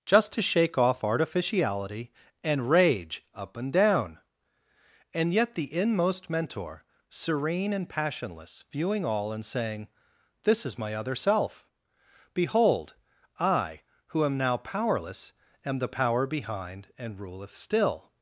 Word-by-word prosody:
Just 210 Hz, +2 st, +6 dB
to 225 Hz, -, 0 dB
shake 165 Hz, -6 st, +3 dB
off 125 Hz, 0 st, +4 dB
artificiality 120 Hz, -, 0 dB, 0.3 s
and 145 Hz, -6 st, 0 dB
rage 135 Hz, -, +4 dB
up 100 Hz, 0 st, -10 dB
and 125 Hz, +3 st, -5 dB
down! 185 Hz, -, +4 dB, 1.0 s
and 165 Hz, +1 st, +1 dB
yet, 235 Hz, +4 st, +3 dB
the 145 Hz, -5 st, -4 dB
inmost 185 Hz, 0 st, +1 dB
mentor, 160 Hz, -2 st, -5 dB, 0.2 s
serene 165 Hz, +6 st, -1 dB
and 190 Hz, -3 st, -3 dB
passionless, 90 Hz, -, -5 dB
viewing 185 Hz, +6 st, -1 dB
all 105 Hz, -3 st, -1 dB
and 110 Hz, 0 st, -6 dB
saying: 110 Hz, -2 st, -3 dB, 0.5 s
'This 220 Hz, +2 st, +4 dB
is -, -, -6 dB
my 110 Hz, -1 st, -4 dB
other 125 Hz, +5 st, -4 dB
self. 205 Hz, +12 st, +1 dB, 0.6 s
Behold! 215 Hz, +5 st, +3 dB, 0.4 s
I, -, -, +1 dB, 0.2 s
who 160 Hz, -2 st, 0 dB
am 140 Hz, -2 st, 0 dB
now 130 Hz, -2 st, +2 dB
powerless, -, -, -3 dB, 0.3 s
am 135 Hz, -1 st, -2 dB
the 125 Hz, -, -1 dB
power 130 Hz, +1 st, +1 dB
behind 100 Hz, -9 st, -7 dB
and 115 Hz, -5 st, -9 dB
ruleth 100 Hz, 0 st, -12 dB
still! 215 Hz, -1 st, 0 dB
140 Hz, 130 wpm, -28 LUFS, 110-180 Hz, 1.0 s, Just